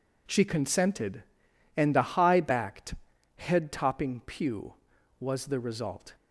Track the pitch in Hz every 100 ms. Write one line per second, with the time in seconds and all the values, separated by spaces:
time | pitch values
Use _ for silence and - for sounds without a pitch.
0 | _ _ - - 196 160 139 - 185 196
1 | 104 - - _ _ _ _ - 147 135
2 | 120 - 175 180 156 123 98 - - -
3 | - _ _ _ - 175 156 - 139 -
4 | 143 120 - - 151 104 - - _ _
5 | _ _ 127 131 - 135 120 113 107 92
6 | - - _